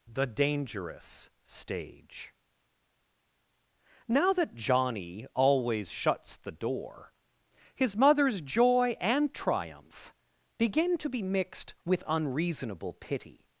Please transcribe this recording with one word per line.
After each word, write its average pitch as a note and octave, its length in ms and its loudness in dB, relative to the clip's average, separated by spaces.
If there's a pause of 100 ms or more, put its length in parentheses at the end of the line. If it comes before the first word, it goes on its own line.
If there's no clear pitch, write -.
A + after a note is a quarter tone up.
The C3 200 -2
Dangerous A#2 1000 -4 (140)
Stage. - 880 -10 (1700)
Now D#4+ 260 4
that E4 220 0
Johnny A#2 800 0
always B2 580 2
shuts - 460 -2
the - 140 -10
door, F#2+ 640 -6 (640)
his B3 200 0
mother's C4 460 6
joy B3 580 4
and C#4 340 2
triumph E2+ 800 -4 (440)
begin D#4 400 2
to D4+ 120 -4
be A#3+ 120 -4
mixed F#3+ 540 -4 (100)
with F3 220 0
unreasonable C#3 840 -2
pity. - 540 -10 (120)